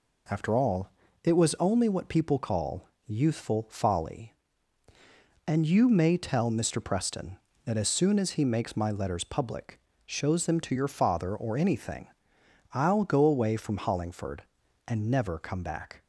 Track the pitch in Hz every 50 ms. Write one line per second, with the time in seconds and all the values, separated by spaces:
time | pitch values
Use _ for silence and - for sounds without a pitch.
0 | _ _ _ _ _ - 101 95 - - 107 123 139 117 92 92 92 - _ _
1 | _ _ _ _ - 170 170 175 170 147 - - 170 190 226 240 240 220 190 175
2 | - _ - 165 156 - 147 131 - - 104 85 76 69 82 90 - _ _ _
3 | _ - 107 110 143 160 147 - - - 110 110 113 _ - - - 107 101 85
4 | 80 - - - 113 113 _ _ _ _ _ _ _ _ _ _ _ - _ _
5 | - - - - _ _ _ _ _ - 156 160 160 156 175 208 247 254 233 175
6 | 160 165 175 175 - - - 123 113 120 113 113 113 - - 117 - - - -
7 | - - - - - 87 95 - _ _ _ _ _ 120 113 110 104 - - -
8 | 175 190 208 208 190 170 - - 147 127 113 117 117 - - 107 107 107 104 101
9 | 104 95 87 85 - _ - - 127 110 - - - - - _ _ _ _ _
10 | _ - - - - 143 160 170 - - 165 165 - - 131 127 135 139 - -
11 | 135 107 90 82 92 90 104 - - 113 107 135 170 202 143 113 - - 76 65
12 | - - _ _ _ _ _ _ _ _ _ _ _ _ - 123 143 170 202 214
13 | 202 - - 139 147 156 151 127 113 110 110 110 - - 107 98 - - 98 90
14 | 85 87 - - - 67 71 - - _ _ _ _ _ _ _ _ - 120 110
15 | 104 110 131 139 113 92 82 80 - - 95 92 87 82 80 80 - - - -
16 | _